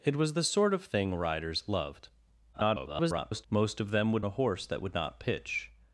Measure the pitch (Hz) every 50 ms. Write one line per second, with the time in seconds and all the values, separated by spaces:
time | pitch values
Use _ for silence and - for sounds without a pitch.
0 | - 147 143 143 156 156 151 170 160 - - 202 208 208 196 180 - - - 104
1 | 98 95 92 85 87 82 80 80 80 80 80 - - - 101 90 76 71 71 -
2 | - - _ _ _ _ _ _ _ - - - 107 107 110 78 65 - - -
3 | 165 165 170 - - - - - - - 107 104 107 107 - - 110 101 107 104
4 | 107 110 110 110 104 101 95 - 131 117 92 - - - - - - 95 98 123
5 | 80 - - - - 127 98 - - - - - - - - _ - _